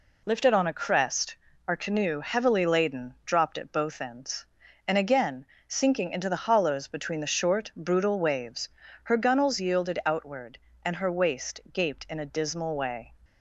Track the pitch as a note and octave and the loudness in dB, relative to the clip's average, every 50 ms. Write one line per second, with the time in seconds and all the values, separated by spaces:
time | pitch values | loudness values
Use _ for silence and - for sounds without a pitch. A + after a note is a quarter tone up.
0 | _ _ _ _ _ G#3+ A3+ A3 - C4 A3+ G3 F3+ E3+ D3 - - - F#3+ D3 | _ _ _ _ _ -2 -2 4 4 6 6 6 2 2 -2 -4 -2 2 4 4
1 | C3 - - - - - - _ _ _ _ _ _ - F3 - - - G3+ G#3+ | 4 2 0 -4 -4 -6 -8 _ _ _ _ _ _ -4 -4 -4 -2 -2 0 0
2 | G#3 F3 D3+ D3 D3 - - A#3+ A#3+ B3+ A3+ F#3+ F3+ E3+ E3 E3 E3 D3+ C3+ B2+ | 0 0 -2 -4 -6 -2 -2 2 2 4 4 4 4 4 4 4 2 0 -2 -6
3 | B2 B2+ - _ _ - F3+ E3+ D#3+ - - - - - - D#3 D3+ D#3 - - | -10 -12 -14 _ _ 0 2 2 2 2 -2 -12 -12 -4 -2 -2 -2 -2 -4 -8
4 | C#3 B2 A#2 B2 C3 - - - - _ _ _ - - - _ _ - F#3+ G3+ | -10 -10 -10 -14 -10 -10 -10 -10 -10 _ _ _ -20 -20 -20 _ _ 0 0 0
5 | G3 G3 C4 C4+ A3 D3+ C3 B2+ C3+ _ - _ _ _ - - C4+ C4+ C4 A#3 | 4 4 4 4 4 0 -4 -10 -16 _ -20 _ _ _ -2 2 2 2 2 2
6 | F#3 - - F#3 F3+ F#3+ F3+ E3+ - A3 A3+ G#3+ F#3 D#3 C#3 C#3 C#3+ - - D3+ | -2 -4 -4 -4 -2 -2 -4 -2 2 4 4 4 4 2 0 -2 -6 -10 -10 -8
7 | - - E3+ D#3 D3+ C#3+ - - - F3 F#3 A3 A3 - _ F3+ D#3+ F3 F3+ F#3 | -6 -6 -4 -4 -4 -2 -2 0 2 2 0 0 -2 -8 _ -10 -2 0 0 2
8 | F#3+ G#3 G#3 G3 E3+ D#3 C#3 C3 A#2+ A#2 - - - - _ _ - - - - | 2 0 0 0 0 0 0 -2 -6 -10 -10 -10 -12 -12 _ _ -20 -20 -20 -20
9 | _ - A#3 A#3 A3 B3 C4 C4+ C#4+ C#4+ - F#3 F#3 F3+ F3+ F3+ F3+ F3+ E3+ D#3+ | _ -2 0 2 4 2 4 4 2 2 0 0 -2 0 0 0 0 -2 -4 -2
10 | - D#3 D#3 D#3+ - C#3+ C#3+ C3 B2 A2+ - - _ _ - _ _ F3 F3 E3+ | 0 0 -2 -2 -4 -8 -12 -12 -12 -14 -18 -20 _ _ -20 _ _ -6 -4 -2
11 | F#3+ F#3 F3 F3 F#3 E3+ C3 B2+ - - - - - - - F#3 F3+ D3+ C3 - | -2 -2 2 2 2 2 2 -2 -8 -10 -10 -12 -18 -8 -4 -2 -2 -2 -2 -8
12 | - - D#3+ D#3 D3+ D3 - D#3 D#3 D3 D#3 E3+ E3 D#3+ D#3 C#3 C3+ B2+ A#2+ A#2 | -10 -10 -8 -8 -8 -4 -2 -2 -2 -2 -4 -4 -4 -4 -2 -2 -2 -4 -4 -8
13 | A#2 - - _ - _ _ _ | -12 -16 -20 _ -20 _ _ _